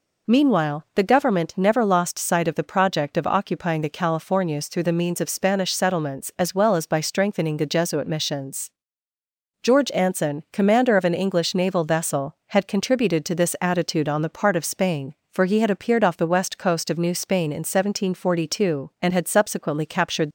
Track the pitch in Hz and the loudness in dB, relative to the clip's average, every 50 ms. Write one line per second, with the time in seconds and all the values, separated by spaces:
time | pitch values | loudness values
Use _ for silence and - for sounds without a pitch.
0 | _ _ _ _ _ - 226 277 302 277 220 170 156 147 147 156 - _ _ - | _ _ _ _ _ 2 4 4 4 4 4 2 2 0 -4 -6 -10 _ _ -2
1 | 196 - 247 277 - 262 202 175 165 165 - - 185 202 220 247 226 202 185 175 | 2 4 4 4 4 4 2 2 0 -2 -2 2 2 2 4 4 2 4 2 2
2 | 175 - - - - - 185 170 170 165 151 - 151 - - 196 190 190 - 165 | 2 -2 -6 -6 -2 0 0 2 2 0 -2 -4 -6 -2 0 2 2 2 2 -2
3 | 147 143 - 170 147 - - 196 - - 180 - - 175 160 156 156 147 - - | -4 -2 -2 -2 0 0 0 -2 -2 -4 -8 -4 -2 -2 -2 -2 -4 -6 -4 -2
4 | 185 165 160 156 - - 190 190 185 165 151 147 147 - - 180 170 175 170 170 | -2 -2 -2 -2 -2 -2 -2 0 0 0 -2 -4 -6 -6 -4 -2 -2 0 0 0
5 | 175 175 175 - 170 - - - - 190 202 196 185 - - - 190 185 180 165 | 0 -2 -2 -4 -4 -6 -4 -2 0 0 0 0 -2 -2 -2 -2 0 0 0 0
6 | 151 143 135 135 - - _ - 180 170 - 190 208 226 196 165 160 _ 165 156 | -2 -4 -6 -8 -12 -12 _ -4 -4 -2 0 2 2 2 2 0 0 _ -2 -2
7 | 156 - - 196 196 208 - - 160 160 151 151 156 143 - 165 170 170 - 147 | -2 -2 -2 0 0 0 0 -2 -2 -2 -2 -2 -2 -2 0 0 0 0 -2 -4
8 | - 127 160 151 - - 156 139 135 135 - - - - _ _ _ _ _ _ | -2 -4 -4 -4 -4 -4 -4 -6 -8 -8 -10 -10 -12 -12 _ _ _ _ _ _
9 | _ _ _ _ _ _ _ _ _ _ _ _ - 214 247 285 269 - - 180 | _ _ _ _ _ _ _ _ _ _ _ _ 2 4 4 4 4 0 0 0
10 | 185 185 185 - 170 147 147 143 - _ - - 196 202 214 247 262 240 220 190 | 0 0 0 0 -2 -2 -2 -6 -10 _ -2 2 4 4 4 4 4 4 4 4
11 | 180 175 170 - 185 190 175 170 165 - - 180 180 190 185 180 160 156 165 160 | 4 2 0 0 -2 0 0 0 0 0 -2 0 -2 0 0 -2 0 0 0 0
12 | 160 - - 143 135 147 _ _ _ _ - 202 185 - - 196 - - 254 240 | 0 -2 -4 -4 -4 -4 _ _ _ _ 0 0 0 0 -4 -4 0 0 0 2
13 | 247 - 165 160 147 - 175 165 175 - - - - 180 180 175 160 - - 165 | 2 0 0 0 0 -2 0 0 0 0 0 -2 -2 0 0 0 -2 0 -2 -2
14 | 147 147 147 151 156 156 _ - - 208 196 170 151 - - - 190 185 170 143 | 0 0 0 -2 -2 -4 _ 0 0 2 2 2 -2 -4 -2 -2 -2 -2 0 -4
15 | 135 143 - _ _ _ _ - 185 180 208 220 226 214 190 - - - 233 233 | -6 -10 -14 _ _ _ _ 0 0 2 2 2 2 2 0 -2 0 0 2 2
16 | 214 180 160 - 170 165 175 180 190 - - - - 196 170 165 - - 165 160 | 2 2 2 0 0 0 2 0 0 -2 -10 -4 -2 0 0 0 -2 -4 -2 -2
17 | 170 175 175 - - - 196 185 160 147 147 165 160 - - 196 190 202 202 - | 0 -2 -2 -4 -4 -2 0 0 0 -2 -4 -6 -6 0 0 0 0 0 -2 -2
18 | 202 185 180 - - 185 175 170 165 151 - - 208 180 156 139 135 160 _ _ | -2 -2 -4 -2 -2 0 0 0 -2 -4 -2 0 0 0 0 -2 -6 -10 _ _
19 | - 175 180 180 165 - - 208 214 - - 190 - 165 147 147 156 _ - 190 | -2 0 0 0 -2 2 2 2 2 2 -4 -6 -4 -4 -4 -4 -4 _ -2 -4
20 | 170 - - - 160 147 | -2 -2 -2 -4 -2 -2